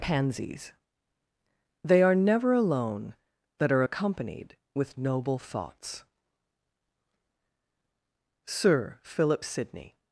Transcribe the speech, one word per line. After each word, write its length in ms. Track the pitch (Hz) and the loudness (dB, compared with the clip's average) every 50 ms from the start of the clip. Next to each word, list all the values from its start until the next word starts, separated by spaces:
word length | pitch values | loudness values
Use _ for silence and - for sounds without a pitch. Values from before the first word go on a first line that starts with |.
PANSIES 720 | - - 165 139 135 135 117 - - - - - - - _ _ _ _ _ _ _ _ _ _ _ _ _ _ _ _ _ _ _ _ _ _ - | -2 0 0 0 0 0 -2 -4 -8 -10 -10 -14 -14 -18 _ _ _ _ _ _ _ _ _ _ _ _ _ _ _ _ _ _ _ _ _ _ 2
They 180 | 151 180 180 | 4 6 6
are 140 | 185 185 185 | 8 6 6
never 380 | 190 190 202 214 233 247 254 254 | 6 4 4 4 2 2 2 2
alone 600 | 247 226 180 147 127 120 113 104 101 110 110 - _ _ _ _ _ _ _ _ _ | 2 2 2 2 0 0 -2 -4 -6 -8 -12 -14 _ _ _ _ _ _ _ _ _
that 120 | 151 143 | 0 2
are 120 | 139 131 | 2 2
accompanied 720 | 131 127 - - 196 202 190 - 123 104 78 - - - - _ _ _ _ | 2 0 -2 -2 -2 -2 -2 -4 -8 -8 -8 -12 -14 -16 -20 _ _ _ _
with 240 | 139 139 - - | -4 -4 -4 -4
noble 400 | 127 131 135 131 131 120 139 135 | -6 -2 -2 -2 -2 -2 -2 -4
thoughts. 680 | 127 - - - 110 87 67 - _ - - - - - _ _ _ _ _ _ _ _ _ _ _ _ _ _ _ _ _ _ _ _ _ _ _ _ _ _ _ _ _ _ _ _ _ _ _ _ _ _ _ _ _ _ _ _ _ _ _ _ | -4 -6 -8 -8 -8 -8 -8 -12 _ -16 -14 -14 -16 -18 _ _ _ _ _ _ _ _ _ _ _ _ _ _ _ _ _ _ _ _ _ _ _ _ _ _ _ _ _ _ _ _ _ _ _ _ _ _ _ _ _ _ _ _ _ _ _ _
SIR 540 | - - - - 202 160 131 107 - - _ _ | -12 -8 2 4 4 4 4 0 -6 -14 _ _
PHILIP 420 | - - - 160 151 151 - - | -10 -2 0 2 2 0 -2 -4
SIDNEY. 540 | - - - 117 - - 87 71 - _ _ _ _ | -10 -8 -8 -8 -8 -10 -18 -18 -18 _ _ _ _